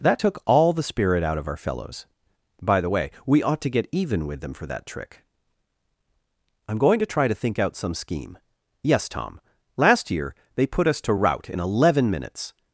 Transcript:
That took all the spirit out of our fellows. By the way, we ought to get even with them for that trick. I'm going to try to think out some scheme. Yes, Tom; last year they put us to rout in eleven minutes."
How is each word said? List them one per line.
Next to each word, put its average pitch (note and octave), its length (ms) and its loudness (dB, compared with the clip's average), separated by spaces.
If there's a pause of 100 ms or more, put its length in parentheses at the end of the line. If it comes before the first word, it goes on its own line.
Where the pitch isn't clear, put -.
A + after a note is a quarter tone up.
That E3 180 2
took - 300 0
all D#3 260 6
the E3 120 -2
spirit F2+ 400 2
out D#2 140 0
of C#2+ 100 -6
our D2 80 -4
fellows. B1 500 -8 (560)
By F#2+ 180 2
the F2 100 -2
way, F2+ 200 0 (160)
we C#3+ 160 4
ought D3+ 200 -2
to D3 80 -4
get A#2+ 220 0
even B2 360 -2
with C#2+ 140 -8
them C#2 120 -10
for - 140 -12
that C2 180 -8
trick. - 380 -14 (1500)
I'm A2 80 -4
going E3 220 4
to G#3+ 80 -2
try C#3 200 0
to A2 80 0
think A2+ 220 -4
out G2 180 0
some F2 200 -4
scheme. F2 420 -8 (460)
Yes, C#3 260 0
Tom; G1+ 320 -10 (340)
last G3 360 2
year C#2+ 240 -4 (200)
they C3+ 120 2
put F3 200 0
us D3+ 140 0
to A2 140 0
rout F#2+ 360 0
in F2 120 -4
eleven A#2+ 500 4
minutes." - 440 -8 (180)